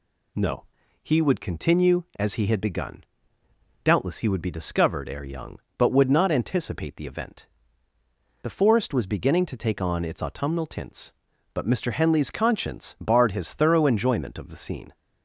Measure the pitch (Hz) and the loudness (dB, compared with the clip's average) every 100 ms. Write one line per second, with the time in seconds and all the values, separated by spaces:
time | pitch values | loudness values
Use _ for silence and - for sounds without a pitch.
0 | _ _ _ - 95 67 - _ _ _ | _ _ _ -2 -2 -2 -10 _ _ _
1 | - 160 147 127 - 82 - 175 180 175 | 0 2 4 0 -2 -2 2 4 4 2
2 | - - 104 - 104 107 104 90 60 - | -2 -4 -2 0 0 0 -2 -4 -8 -12
3 | _ _ _ _ _ _ _ _ - 160 | _ _ _ _ _ _ _ _ 2 2
4 | 92 - 113 95 87 80 - - 160 80 | 0 -2 0 0 -2 -4 -4 0 0 0
5 | 67 71 69 67 53 - _ - 120 131 | -6 -8 -8 -10 -12 -16 _ 0 4 4
6 | 131 147 185 143 - 185 - - 73 - | 4 4 4 0 0 -2 -2 -6 -8 -8
7 | 71 69 - - - _ _ _ _ _ | -8 -8 -10 -14 -20 _ _ _ _ _
8 | _ _ _ _ 117 - 202 226 - 135 | _ _ _ _ -12 2 4 4 2 -2
9 | 98 101 131 170 180 120 113 107 90 87 | 0 0 2 2 0 -2 -4 0 0 0
10 | 85 - 71 - 147 170 160 - 67 - | -2 -4 -6 -4 -2 -2 -4 -8 -8 -10
11 | - _ _ _ _ - 101 123 - 110 | -14 _ _ _ _ -6 0 0 -2 0
12 | 165 160 139 - 226 226 - 62 - - | 2 2 0 0 0 0 -4 -6 -10 -8
13 | 80 120 120 95 82 - 156 165 151 110 | 2 4 4 0 -6 0 2 4 2 2
14 | 123 107 62 - 87 80 - 71 50 _ | 0 0 -4 -10 -12 -10 -6 -8 -10 _
15 | _ _ | _ _